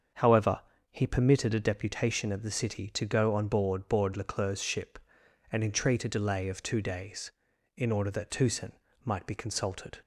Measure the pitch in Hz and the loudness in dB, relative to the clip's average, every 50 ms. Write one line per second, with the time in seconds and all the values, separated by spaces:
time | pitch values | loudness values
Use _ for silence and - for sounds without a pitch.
0 | _ _ _ - - 120 117 113 107 107 - - - _ _ _ _ _ _ - | _ _ _ 4 6 8 8 8 6 4 0 0 -6 _ _ _ _ _ _ -2
1 | 135 - - 123 123 131 139 - - 113 110 110 107 113 104 - - 107 - - | 0 2 2 4 6 6 6 6 4 0 0 2 2 0 0 0 -4 -6 -2 0
2 | - 117 - - - 107 101 98 113 113 - - - 107 - - 98 98 _ - | -2 0 0 -2 -2 -2 -4 -4 -4 -6 -4 -4 -4 -4 -4 -8 -10 -8 _ -6
3 | 117 104 - 110 107 110 104 104 104 101 120 107 98 95 92 95 98 _ 117 107 | -4 0 2 2 4 4 2 0 0 2 2 2 2 2 0 -2 -2 _ 0 2
4 | 101 95 95 101 98 - - - 101 98 98 - - - - - - _ _ - | 2 0 -2 -4 -8 -6 -4 -2 -2 -2 -2 -4 -4 -4 -4 -6 -6 _ _ -20
5 | _ _ _ _ _ _ _ _ _ - - 110 110 107 98 - - 139 123 113 | _ _ _ _ _ _ _ _ _ -6 -4 -2 -2 -2 -2 0 2 2 2 2
6 | - 113 - 110 104 101 98 95 95 95 92 - - - 131 113 101 98 92 90 | 0 -2 -2 -2 0 0 -2 -2 -2 -4 -6 -6 -6 -2 -2 -2 -2 -4 -6 -8
7 | 95 98 - - - - _ _ _ _ _ _ _ _ _ - 131 117 110 104 | -10 -12 -12 -14 -14 -14 _ _ _ _ _ _ _ _ _ -4 -2 0 2 0
8 | 101 101 98 107 90 _ - - 131 117 - - - - - _ _ _ _ _ | 0 0 -2 -4 -6 _ 0 2 2 2 2 -2 -8 -12 -14 _ _ _ _ _
9 | _ 117 101 90 - - 107 - - 110 - - - 98 92 - - - - - | _ -4 -4 -2 -4 -8 -8 -8 -8 -6 -4 -4 -4 -4 -6 -8 -14 -16 -18 -18
10 | _ | _